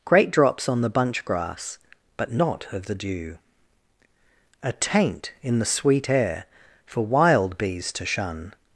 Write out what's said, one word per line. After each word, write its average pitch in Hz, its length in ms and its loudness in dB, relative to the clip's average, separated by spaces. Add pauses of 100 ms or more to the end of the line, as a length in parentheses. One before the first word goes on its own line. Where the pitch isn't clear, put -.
Great 180 260 6
drops 139 360 2
on 120 140 0
the 117 80 0
bunch 123 340 0
grass, 87 540 -6 (400)
But 107 140 -6
not 151 400 -2
of 95 140 -8
the 104 100 -6
dew! 90 420 -8 (1300)
A 127 100 -4
taint 127 580 0 (100)
in 120 180 0
the 110 60 0
sweet 139 440 2
air 101 360 0 (400)
For 117 200 -4
wild 120 520 4
bees 92 360 -4
to - 120 -8
shun! 90 480 -6 (220)